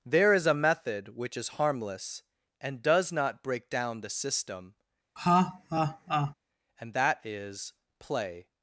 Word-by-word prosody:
There 180 +11 +7
is 185 -4 +4
a 155 - +7
method 145 -10 0
which 125 +1 -7
is 120 - -6
harmless, 120 -11 -2 0.4
and 135 -2 -7
does 175 +6 +4
not 140 -4 -1
break 125 -4 -4
down 120 -2 -3
the 105 - -10
system, 95 -7 -3 2.1
and 115 -1 -13
that 130 - +2
is 100 -2 -8 0.3
play. 85 +1 -5
125 Hz, 125 wpm, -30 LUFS, 105-150 Hz, 2.1 s, There